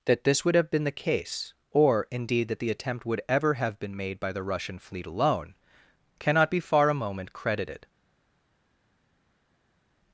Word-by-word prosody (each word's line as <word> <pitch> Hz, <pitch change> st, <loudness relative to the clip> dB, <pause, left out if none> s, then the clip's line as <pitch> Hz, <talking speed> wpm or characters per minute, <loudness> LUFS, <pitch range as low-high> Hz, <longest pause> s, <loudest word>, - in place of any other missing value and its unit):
That 125 Hz, -, +3 dB
this 140 Hz, 0 st, +4 dB
would 175 Hz, 0 st, +3 dB
have 170 Hz, -1 st, +4 dB
been 155 Hz, -1 st, +1 dB
the 145 Hz, -1 st, -3 dB
case, -, -, -3 dB, 0.2 s
or, 150 Hz, +1 st, +5 dB
indeed, 120 Hz, -2 st, -1 dB
that 110 Hz, -, -4 dB
the 115 Hz, -2 st, -2 dB
attempt 125 Hz, +2 st, -5 dB
would 115 Hz, -1 st, -2 dB
ever 145 Hz, +4 st, +3 dB
have 115 Hz, -6 st, -3 dB
been 100 Hz, -2 st, -8 dB
made 95 Hz, -1 st, -6 dB
by 95 Hz, -, -3 dB
the 95 Hz, 0 st, -6 dB
Russian 95 Hz, -1 st, -5 dB
fleet 90 Hz, -1 st, -11 dB
alone, -, -, 0 dB, 0.6 s
cannot 155 Hz, +1 st, +4 dB
be 180 Hz, -, +1 dB
far 150 Hz, -3 st, +4 dB
a 150 Hz, -, +2 dB
moment 100 Hz, -7 st, -6 dB
credited. -, -, -4 dB
125 Hz, 165 wpm, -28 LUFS, 100-150 Hz, 0.6 s, or